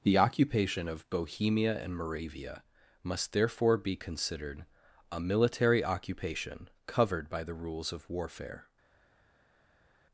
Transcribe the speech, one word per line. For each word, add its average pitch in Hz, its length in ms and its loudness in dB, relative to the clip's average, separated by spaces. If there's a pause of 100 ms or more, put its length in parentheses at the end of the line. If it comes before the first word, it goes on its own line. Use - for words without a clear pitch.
The 95 140 6
occupation 101 680 2
of 80 240 -8
Bohemia 107 680 0
and 90 160 -6
Moravia 78 680 -8 (400)
must 87 300 -4
therefore 113 440 4
be 98 180 -2
considered 76 720 -6 (460)
a 85 80 -4
military 113 640 4
occupation 90 880 -4 (160)
covered 90 420 2
by 82 140 -4
the 85 100 -6
rules 82 400 -6
of 82 160 -12
warfare. 85 640 -6 (1400)